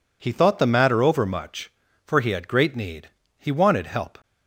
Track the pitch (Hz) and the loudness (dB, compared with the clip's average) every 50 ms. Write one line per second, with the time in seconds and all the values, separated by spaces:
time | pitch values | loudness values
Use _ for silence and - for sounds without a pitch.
0 | _ _ _ _ - 123 117 - 165 196 202 - 143 120 117 120 131 135 120 110 | _ _ _ _ -8 -8 0 2 2 2 4 2 0 2 4 4 4 2 2 2
1 | 123 151 156 143 107 95 92 85 67 - - - - - _ _ _ _ _ _ | 2 2 2 0 -2 -2 -4 -8 -8 -10 -16 -16 -16 -16 _ _ _ _ _ _
2 | _ - 151 147 120 120 98 87 80 - - 123 151 160 135 120 104 90 80 78 | _ -2 0 0 0 0 -4 -4 -6 -2 0 0 0 0 -2 -6 -8 -8 -10 -12
3 | - - _ _ _ _ _ _ _ 147 139 147 185 208 185 101 82 - - 120 | -16 -20 _ _ _ _ _ _ _ -6 -2 2 2 2 2 0 -4 -6 -6 -6
4 | 95 - _ - _ _ _ _ _ | -6 -6 _ -20 _ _ _ _ _